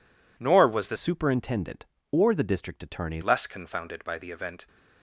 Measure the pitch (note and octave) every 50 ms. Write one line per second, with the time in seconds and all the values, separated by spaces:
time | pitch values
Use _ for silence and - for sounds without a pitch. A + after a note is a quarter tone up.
0 | _ _ _ _ _ _ _ _ A#2 C3 E3+ G3 D#3+ A#2+ G#2+ A2 G2 - A2+ -
1 | - - F3 - D#3 C#3+ C3 B2 - - B2+ G#2 E2+ - - - - _ _ _
2 | _ _ - D#3+ G3 A#3 A3 D#3+ B2 F2+ G2 F2+ - - - _ - D2+ - -
3 | F2 D#2+ D#2+ D#2+ D#2+ G#2 A#2+ - - - - G2 E2+ - - F2 E2+ E2+ E2+ E2
4 | - F2 E2+ E2 E2+ F2 E2+ E2 F#2+ F2 F2 F2+ - _ _ _ _ _ _ _